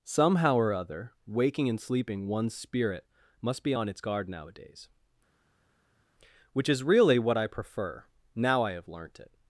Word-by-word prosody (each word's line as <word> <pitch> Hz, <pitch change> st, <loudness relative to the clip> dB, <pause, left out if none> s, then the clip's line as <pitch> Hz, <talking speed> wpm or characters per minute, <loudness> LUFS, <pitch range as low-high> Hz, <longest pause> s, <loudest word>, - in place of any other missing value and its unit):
Somehow 155 Hz, -2 st, +4 dB
or 110 Hz, -3 st, +3 dB
other, 100 Hz, +5 st, -8 dB
waking 130 Hz, +5 st, +1 dB
and 110 Hz, -2 st, -3 dB
sleeping 110 Hz, -6 st, -4 dB
one's 110 Hz, +2 st, -2 dB
spirit 115 Hz, -6 st, -4 dB, 0.4 s
must 125 Hz, +3 st, -4 dB
be 140 Hz, -, 0 dB
on 115 Hz, -5 st, -1 dB
its 100 Hz, -1 st, -9 dB
guard 105 Hz, -3 st, -4 dB
nowadays. 85 Hz, -5 st, -15 dB, 1.7 s
Which 135 Hz, +1 st, -1 dB
is 135 Hz, -3 st, +2 dB
really 170 Hz, -, +7 dB
what 120 Hz, 0 st, +2 dB
I 110 Hz, 0 st, 0 dB
prefer, -, -, -9 dB, 0.3 s
now 125 Hz, +1 st, +3 dB
I 105 Hz, -4 st, -2 dB
have 85 Hz, -1 st, -13 dB
learnt 85 Hz, -1 st, -15 dB
it. -, -, -21 dB
115 Hz, 160 wpm, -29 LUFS, 105-130 Hz, 1.7 s, really